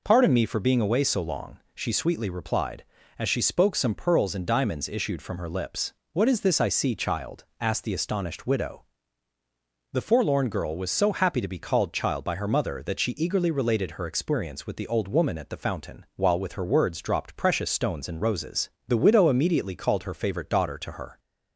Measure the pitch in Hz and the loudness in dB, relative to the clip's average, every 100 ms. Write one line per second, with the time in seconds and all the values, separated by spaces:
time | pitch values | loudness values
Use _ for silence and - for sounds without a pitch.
0 | - 240 233 123 110 110 110 127 104 123 | 6 6 8 6 4 2 2 2 2 2
1 | 139 - 80 71 - - _ - - 110 | 0 -2 -2 -6 -8 -16 _ -8 -4 -2
2 | 165 170 104 87 - 110 65 55 - _ | -2 -2 -4 -6 -2 -2 -2 -8 -18 _
3 | _ - 113 127 - - 196 - 120 104 | _ -6 -2 0 0 2 2 2 -2 0
4 | - 165 98 92 87 120 123 78 69 101 | 2 2 2 -2 0 0 0 -2 -4 -4
5 | - 85 - 90 85 90 78 - - _ | -4 -6 -6 -6 -4 -4 -4 -6 -8 _
6 | _ 160 233 247 190 160 110 - 135 113 | _ 0 2 2 0 2 0 0 -2 -2
7 | - 80 62 - - _ 117 110 113 92 | -2 -2 -4 -14 -20 _ -2 -2 -4 -4
8 | - 104 90 - 120 135 73 - _ _ | -2 -4 -4 -6 -2 -2 -2 -8 _ _
9 | _ _ _ _ _ _ _ _ _ 131 | _ _ _ _ _ _ _ _ _ -4
10 | - 247 180 139 131 101 80 82 92 - | 2 4 4 2 2 0 -2 -2 -4 0
11 | 208 - 185 123 98 90 - 123 92 - | 0 2 0 0 -4 -6 0 0 2 0
12 | 104 71 76 87 101 135 104 67 76 98 | -2 -2 -4 -4 0 0 0 -6 -4 -2
13 | - - 170 185 175 143 117 110 90 - | -4 -2 -2 0 0 0 2 0 -2 -4
14 | 85 - - 143 82 67 - 95 101 117 | -4 -4 -2 -2 -2 -6 -8 -6 -2 0
15 | 95 131 156 80 73 - 113 90 - 65 | 2 0 0 -2 -8 -6 -4 -4 -8 -16
16 | - - 95 87 95 - 92 143 107 82 | -18 0 2 2 -2 -4 0 2 2 -2
17 | - 87 - - 185 - 92 - 110 78 | -2 -2 -2 0 0 0 -2 -2 -2 -2
18 | - 82 110 95 - - - _ - 117 | -6 -2 0 -2 -4 -6 -8 _ -2 4
19 | 151 220 170 127 170 156 95 90 - 101 | 6 6 6 4 4 2 -2 -2 0 0
20 | - 90 104 87 78 101 87 71 - 73 | -2 -2 -2 -2 0 0 0 -4 -10 -10
21 | - - _ _ _ | -12 -14 _ _ _